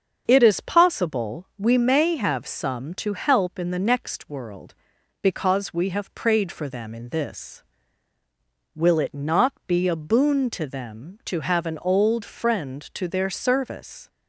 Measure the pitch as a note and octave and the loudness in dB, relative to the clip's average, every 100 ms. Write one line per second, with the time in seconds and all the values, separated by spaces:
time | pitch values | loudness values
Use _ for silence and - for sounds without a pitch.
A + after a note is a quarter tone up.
0 | _ _ - C4 A#3+ - - E4+ F4 - | _ _ 4 8 8 6 2 6 6 4
1 | E3 C3+ A2 C3 - - G#3 B3 A#3+ C4+ | -2 -2 -4 -6 -12 -2 2 2 4 2
2 | E4 D#4+ F#3+ C3 - - D3 B2 C#3 F3+ | 2 0 0 -2 -6 -6 -4 -4 -6 -6
3 | G#3 G3 - B3+ F3+ - F3 F3+ G3+ B3 | -6 -4 2 2 2 -4 -4 -2 0 0
4 | - - - C#3+ A#2 G2+ D2+ _ _ _ | -2 -14 -10 -10 -8 -12 -16 _ _ _
5 | _ _ F#3+ - F#3+ G3 G3 E3+ F#3+ F#3 | _ _ -2 0 0 0 -2 -4 -2 -4
6 | G3+ - A#3 A3 F#3 - C#3+ B2+ A2 A2+ | -8 -4 0 0 0 -6 -8 -6 -10 -10
7 | A#2+ D#3+ B2+ - - - _ _ _ _ | -6 -4 -4 -8 -18 -20 _ _ _ _
8 | _ _ _ _ _ _ _ D#3 E3+ D#3+ | _ _ _ _ _ _ _ 2 4 4
9 | C#3+ C#3+ D3 E3+ B3+ _ - F3 F3+ E3 | 0 -2 0 2 2 _ -2 0 2 -2
10 | D3+ A#3 D4 C#4 B3+ - D3 C3+ A#2 A2 | 2 2 4 2 0 -2 -6 -6 -8 -10
11 | D3+ G3+ - E3+ C#3 F3 D#3+ D#3+ F3+ F#3+ | -14 -14 -6 -4 0 0 0 -4 0 2
12 | G#3+ A#3 - - A#3 G#3+ C#3 C3+ - - | 2 0 -6 -4 -2 0 -4 -8 -10 -8
13 | F3 F#3 F#3+ - - C4 C4 E2 - - | -4 -2 -4 -4 -2 -2 -2 -10 -14 -20
14 | - _ | -20 _